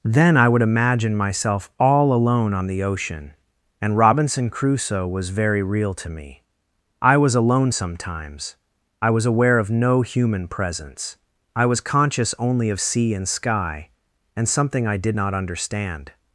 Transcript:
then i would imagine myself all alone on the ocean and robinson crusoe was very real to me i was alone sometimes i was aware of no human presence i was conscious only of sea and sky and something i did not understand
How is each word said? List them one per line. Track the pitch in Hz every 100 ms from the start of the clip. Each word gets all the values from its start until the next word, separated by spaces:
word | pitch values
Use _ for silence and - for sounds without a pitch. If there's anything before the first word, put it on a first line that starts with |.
then | 113 120 170
i | 151 120
would | 117
imagine | 110 113 120 123 110
myself | 104 98 98 113 101 - _
all | 131 143 143
alone | 123 120 120 107
on | 98
the | 95 95
ocean | 98 95 - 80 73 _ _ _ _ _
and | 107 107
robinson | 110 139 147 - 120
crusoe | - 139 139 - 98 90
was | 95 90
very | 98 107 104
real | 95 104 104
to | 92 82
me | 80 71 67 _ _ _ _ _ _
i | 127 143
was | 143
alone | 120 117 127 131
sometimes | - 90 85 92 80 76 73 - - _ _ _ _
i | 113
was | 113 120
aware | 113 123 120
of | 101
no | 113 123 127
human | 120 123 120 101 87
presence | - 92 82 73 - - - _ _ _
i | 113 120
was | 120
conscious | - 143 143 127 113 -
only | 120 127 113
of | 98
sea | - 120 113
and | 98 92
sky | - 123 107 87 76 80 _ _ _ _ -
and | 113
something | - 143 131 113
i | 101
did | 107
not | 107 98
understand | 95 92 87 - 104 101 78 69 _ _